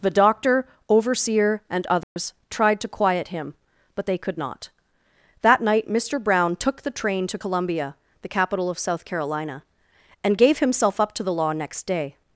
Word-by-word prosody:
The 195 -1 +1
doctor, 220 +6 +4 0.2
overseer 220 -2 +3
and 180 +1 -3
others 175 0 -2 0.2
tried 215 -2 +3
to 230 - -4
quiet 185 -6 0
him, 155 -5 -8 0.4
but 200 - -5
they 190 -2 -1
could 180 -1 -6
not. 160 - -8 0.7
That 240 +3 +7
night 220 -1 +2
Mister 230 +5 -1
Brown 180 -6 +2
took 270 +8 -2
the 285 - -5
train 190 -6 -2
to 210 - -6
Columbia, 180 -8 -3 0.3
the - - -10
capital 185 -2 0
of 175 - -7
South 175 -3 -3
Carolina, 150 -3 -5 0.6
and 205 0 +2
gave 265 +6 +7
himself 235 -7 +2
up 210 0 +2
to - - -4
the 190 -3 -2
law 160 -2 0
next 155 -2 -7
day. 155 -7 -3
195 Hz, 175 wpm, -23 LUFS, 175-220 Hz, 0.7 s, That